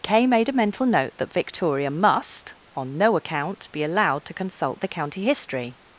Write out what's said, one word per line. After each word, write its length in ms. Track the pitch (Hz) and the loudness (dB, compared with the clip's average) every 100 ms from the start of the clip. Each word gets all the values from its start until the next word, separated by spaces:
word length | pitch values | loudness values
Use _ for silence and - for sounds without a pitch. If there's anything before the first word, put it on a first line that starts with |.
Kay 240 | - 220 | 4 4
made 240 | 254 233 226 | 6 4 4
a 40 | |
mental 340 | 269 208 - 262 | 2 0 2 2
note 320 | 175 131 - | 2 0 -4
that 160 | 175 | -2
Victoria 560 | 180 - - 170 139 143 | -2 -4 -2 0 0 -2
must 640 | 147 202 135 - - - - - | 2 2 2 -2 -8 -12 -20 -12
on 220 | - 131 143 | -8 -6 2
no 220 | 214 185 | 2 2
account 500 | - 156 151 202 - | 0 -4 -4 -8 -10
be 140 | 151 | -4
allowed 400 | 151 185 185 139 | -2 2 2 0
to 100 | - | -6
consult 460 | - 190 - 143 - | -8 -8 -4 -4 -2
the 80 | 190 | -6
county 360 | 175 147 190 | -4 -6 -2
history. 540 | 208 285 - 131 120 127 - | 0 0 -2 -6 -6 -12 -20